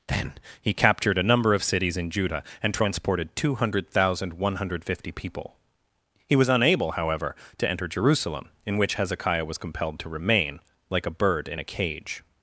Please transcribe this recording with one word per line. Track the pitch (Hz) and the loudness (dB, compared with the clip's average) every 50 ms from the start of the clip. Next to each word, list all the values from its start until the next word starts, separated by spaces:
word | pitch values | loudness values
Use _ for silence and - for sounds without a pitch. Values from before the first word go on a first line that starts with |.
| _ | _
Then | - - 98 - - - - _ - - - | -4 -4 -4 -4 -6 -10 -16 _ -20 -20 -4
he | _ 107 101 | _ -2 2
captured | - - 110 104 - - 107 98 | 6 6 4 6 4 2 2 2
a | 92 90 | 2 4
number | 107 120 120 113 110 104 | 4 4 4 6 4 2
of | 98 - | 2 2
cities | - - 92 92 87 85 | 0 0 0 0 0 -2
in | 92 85 85 | -2 -4 -4
Judah | 82 104 95 85 80 73 - - - - - | -2 -2 -2 -2 -2 -4 -8 -10 -10 -4 -4
and | 107 101 | -4 0
transported | - 110 101 - - - - 95 87 82 - _ | 0 0 0 0 -2 -2 0 0 0 -2 -6 _
two | - - 147 135 | -2 -2 -2 0
hundred | 107 120 110 101 101 90 _ | 0 0 0 0 -2 -4 _
thousand | - 101 95 92 92 - 95 90 82 | 2 4 4 4 2 -2 -6 -8 -4
one | 85 95 101 95 | -2 -2 -2 0
hundred | - 101 87 92 80 - | -2 -4 -4 -4 -4 -4
fifty | - 90 - - 85 | -4 -6 -4 -6 -12
people. | - - - - - - - - _ _ _ _ _ _ _ _ _ _ _ _ _ _ _ | -10 -8 -10 -8 -8 -8 -10 -10 _ _ _ _ _ _ _ _ _ _ _ _ _ _ _
He | _ 151 | _ 4
was | 135 131 123 | 4 6 6
unable, | 131 120 120 147 185 139 92 80 80 | 4 4 6 4 4 2 0 -2 -2
however, | 87 82 80 80 78 78 71 - - - - - - | -2 -2 -2 -2 -2 -4 -6 -8 -10 -20 -20 -4 -2
to | - - | -2 -2
enter | 87 - 92 | 0 -2 -4
Jerusalem, | 82 - 92 101 139 156 - - 85 78 69 - - _ _ _ | -4 -2 2 4 4 4 2 0 -4 -6 -6 -10 -14 _ _ _
in | 107 101 | -2 2
which | 104 101 - - | 2 2 2 2
Hezekiah | - 101 87 92 - - 92 85 82 80 | -2 -2 -2 -2 -2 0 0 0 0 -2
was | 78 80 - | -4 -6 -8
compelled | - 87 78 - 82 80 78 78 | -8 -8 -6 -4 -4 -4 -4 -8
to | - 82 | -10 -10
remain | 80 78 85 101 113 101 78 71 71 - _ _ _ _ _ _ | -8 -4 0 2 2 2 2 -2 -8 -14 _ _ _ _ _ _
"like | 92 90 - | -4 -2 -2
a | 85 82 | -4 -2
bird | _ 104 98 87 76 73 | _ 2 2 2 0 -4
in | 78 82 | -6 -8
a | 80 - | -8 -8
cage". | - - - 95 82 78 76 - - - - _ _ _ _ | -8 -4 -4 -4 -4 -4 -8 -10 -12 -12 -12 _ _ _ _